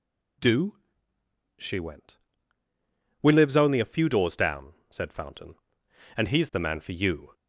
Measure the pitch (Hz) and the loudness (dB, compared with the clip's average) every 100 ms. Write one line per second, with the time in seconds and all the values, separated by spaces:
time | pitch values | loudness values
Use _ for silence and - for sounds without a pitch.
0 | _ _ _ _ 127 117 190 _ _ _ | _ _ _ _ 2 2 -2 _ _ _
1 | _ _ _ _ _ _ - 98 82 71 | _ _ _ _ _ _ -8 -8 -8 -14
2 | _ _ _ _ _ _ _ _ _ _ | _ _ _ _ _ _ _ _ _ _
3 | _ _ 147 151 147 143 147 131 104 - | _ _ 4 6 4 4 2 2 -2 -2
4 | 160 113 87 - 87 71 69 _ _ - | 0 2 0 0 -2 -2 -14 _ _ -10
5 | 85 - 73 - 80 - _ _ _ _ | -8 -8 -12 -14 -20 -20 _ _ _ _
6 | - - 101 143 160 92 80 78 - 87 | -12 -6 -2 0 -2 -4 -4 -6 -8 -4
7 | 98 73 - _ | -2 -2 -10 _